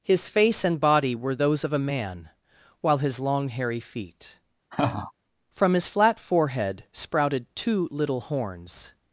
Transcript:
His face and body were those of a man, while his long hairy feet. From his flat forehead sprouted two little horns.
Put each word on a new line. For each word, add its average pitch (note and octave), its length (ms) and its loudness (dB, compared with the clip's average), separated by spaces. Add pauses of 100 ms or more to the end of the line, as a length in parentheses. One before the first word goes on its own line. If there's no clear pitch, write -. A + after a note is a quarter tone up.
His F#3 240 2
face G#3+ 360 2
and E3+ 160 2
body D3 340 4
were B2+ 220 -2
those C#3+ 280 2
of D3 100 -2
a C#3 120 0
man, G2 440 -6 (520)
while D3+ 160 4
his C3 220 -2
long C#3 300 -2
hairy A#2+ 300 -4
feet. - 580 -12 (1120)
From F#3 220 2
his F3+ 160 0
flat G#3+ 300 2
forehead B2+ 720 -2
sprouted C#3+ 640 -2
two G#3 360 -2
little C#3+ 300 -2
horns. F#2+ 720 -8 (200)